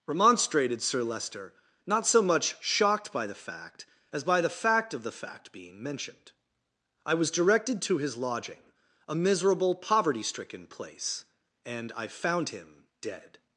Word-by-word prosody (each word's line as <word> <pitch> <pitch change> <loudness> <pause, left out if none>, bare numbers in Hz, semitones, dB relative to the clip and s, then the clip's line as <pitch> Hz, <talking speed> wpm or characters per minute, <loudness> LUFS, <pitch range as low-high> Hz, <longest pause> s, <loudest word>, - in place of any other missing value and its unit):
remonstrated 140 - +4
Sir 120 +1 0
Leicester. 115 -2 -7 0.3
Not 215 +3 +1
so 225 +1 +7
much 160 -5 +2
shocked 210 +1 +2
by 110 - -3
the 100 - -11
fact - - -13 0.3
as 145 - -5
by 180 0 +4
the 170 - +1
fact 225 0 +1
of 120 - -7
the - - -7
fact - - -14
being 90 +3 -18
mentioned. 140 -1 -9 0.7
"I 155 - +1
was 165 -1 +1
directed 210 +6 +2
to 190 - +1
his 140 -4 -4
lodging 120 -1 -6 0.5
a 155 - -5
miserable, 185 +1 +2
poverty 180 - +1
stricken - - -7
place - - -7 0.4
and 115 -1 -8
I 110 -2 -6
found 170 +1 -2
him 75 -3 -17
dead." - - -12
160 Hz, 155 wpm, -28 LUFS, 120-195 Hz, 0.7 s, so